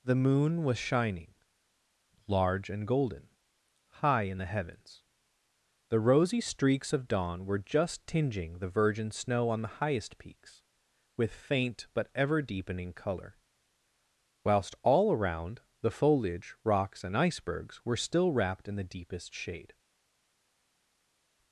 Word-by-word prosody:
The 125 0 +3
moon 140 +5 +4
was 125 -6 +1
shining, 110 - -1 0.9
large 95 0 +1
and 105 0 -6
golden, 125 -3 -1 0.5
high 140 -7 +2
in 95 -1 -5
the 95 - -5
heavens; 95 -2 -8 0.9
the 115 - +3
rosy 150 - +5
streaks 135 -10 +1
of 130 -4 -1
dawn 90 -4 -2
were 100 +1 -1
just 150 - 0
tinging 100 - -2
the 95 -1 -5
virgin 110 +2 +1
snow 120 +1 0
on 110 -1 -1
the 110 +2 -9
highest 140 - -1
peaks - - -21 0.5
with 115 -3 0
faint 125 -6 -2
but - - -2
ever 140 +4 +3
deepening 95 -7 -7
colour; - - -7 1.1
whilst 100 -3 +3
all 205 +2 +6
around, 95 +2 -2 0.2
the 115 - +1
foliage, 125 -13 +2
rocks, 100 -3 +1
and 95 +2 -3
icebergs 170 0 -1
were 120 0 -1
still 175 +7 +2
wrapped 95 - -1
in 100 - -6
the 95 -2 -6
deepest 90 -1 -11
shade. - - -9
110 Hz, 130 wpm, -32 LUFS, 95-135 Hz, 1.1 s, all